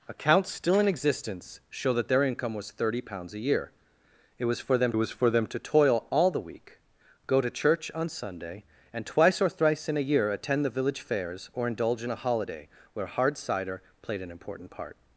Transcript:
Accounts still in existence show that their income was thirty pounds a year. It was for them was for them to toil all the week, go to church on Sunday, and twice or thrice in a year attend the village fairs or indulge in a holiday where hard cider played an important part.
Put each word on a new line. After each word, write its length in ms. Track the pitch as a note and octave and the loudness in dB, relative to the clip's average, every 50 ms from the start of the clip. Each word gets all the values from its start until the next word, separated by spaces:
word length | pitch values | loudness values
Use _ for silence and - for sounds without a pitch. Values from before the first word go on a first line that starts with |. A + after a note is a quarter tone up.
| _ | _
Accounts 440 | - - - - D#3 D#3+ G3 F#3+ - | -14 -14 -2 4 6 6 6 4 0
still 300 | - - - F3 F#3 G3+ | -10 -4 0 2 4 4
in 80 | G#3 | 4
existence 720 | G3+ F3+ C3+ - D3 B2+ - - A2+ G2 F2+ - - - - _ | 2 0 2 0 0 0 0 -4 -8 -8 -8 -10 -16 -20 -20 _
show 240 | _ - - - C3+ B2 | _ -12 -4 -2 0 0
that 140 | A#2 A2 | 0 0
their 160 | - C3 C3+ C#3+ | 2 2 2 2
income 300 | C3+ A#2+ - B2+ A#2 A2 | 2 -2 -2 -4 -6 -6
was 180 | G#2+ G2 - | -6 -8 -10
thirty 300 | - - A#2 A2 A2+ B2 | -6 -2 -2 0 0 -2
pounds 320 | B2 - G#2+ F#2 F2 F2+ - | -6 -6 -10 -10 -8 -8 -10
a 40 | |
year. 340 | G#2+ A2+ C#3 C#3 F2+ C#2+ - _ _ _ _ _ _ _ _ _ _ _ _ _ | -6 0 0 0 0 0 -4 _ _ _ _ _ _ _ _ _ _ _ _ _
It 80 | _ B2+ | _ 0
was 140 | A#2 A#2+ - | 0 0 -2
for 180 | - - C3 | 2 2 2
them 160 | A#2+ B2 A#2+ A2+ | 4 4 2 2
was 160 | A2 A2+ A2+ | 2 0 0
for 200 | - - B2+ A#2+ | 0 2 2 4
them 180 | A2+ A#2 A2 | 4 2 0
to 120 | - - A#2 | 0 -4 -8
toil 480 | - - - D#3 D3 C#3 A#2+ A2+ - - | -6 2 4 6 6 6 4 2 0 0
all 200 | C3 D3 F3 F#3 | 2 2 2 2
the 160 | D#3 B2+ F2+ | 2 -2 -6
week, 320 | E2 - - _ - - _ _ _ _ _ _ _ _ _ _ | -6 -14 -14 _ -20 -20 _ _ _ _ _ _ _ _ _ _
go 140 | - C3 C3+ | 2 2 2
to 80 | B2 B2 | 2 0
church 420 | - - - D3 E3 E3 - - - | -6 0 2 2 2 2 -2 -10 -6
on 140 | D#3+ E3 E3 | -6 -6 -6
Sunday, 560 | - - B2 G2+ F#2 E2 E2+ E2+ F2+ G#2+ _ _ _ _ _ _ | -6 -8 -10 -10 -8 -10 -10 -10 -10 -12 _ _ _ _ _ _
and 140 | - A#2 A2 | -10 -8 -8
twice 340 | - - D3+ D#3+ F#3 F#3 - | -2 4 6 6 6 6 4
or 80 | G3 F3 | 0 0
thrice 400 | - - D#3+ D#3 D#3 - - - | 2 2 2 2 2 2 -2 -2
in 80 | D3 | -2
a 120 | C#3+ C#3 C3+ | -2 0 4
year 220 | D3 C3 G#2 G#2+ | 4 4 4 2
attend 320 | G2+ G2 - - C#3 C#3+ | 0 -2 -2 -2 0 0
the 140 | C#3+ C3+ G#2+ | 0 -2 -2
village 240 | C3 C3 C#3 C#3 - | 0 -2 -2 -2 -4
fairs 480 | - - A#2+ G2+ F2+ E2+ F2+ F#2 - - _ | -6 -4 -4 -4 -4 -6 -8 -10 -14 -12 _
or 120 | B2 A#2+ | -4 -4
indulge 360 | A#2+ A2+ G2+ A#2 A2+ B2 A2 | -4 -2 0 0 0 0 -2
in 80 | A#2 B2 | -4 -8
a 120 | A#2 - | -8 -4
holiday 460 | - B2+ A#2+ A2 G2+ - E2+ D#2 D2 _ _ - - _ | -2 -2 -2 -2 -2 -4 -8 -12 -12 _ _ -20 -20 _
where 140 | _ A2 F#2+ | _ -8 -8
hard 320 | F2+ - - B2+ C#3 C#3+ - | -4 -2 0 0 0 0 -2
cider 420 | - - G#2+ F#2+ F#2+ F#2+ F#2 F#2 _ _ _ _ | -6 -4 -4 -2 -2 -4 -8 -10 _ _ _ _
played 180 | - - G#2+ F#2 | -8 -8 -6 -6
an 100 | F#2 F2 | -6 -10
important 380 | F2 E2+ - - G2 - F2+ F2+ | -12 -12 -10 -10 -10 -10 -12 -14
part. 280 | - - E2+ D2+ - _ _ _ _ | -10 -10 -12 -12 -12 _ _ _ _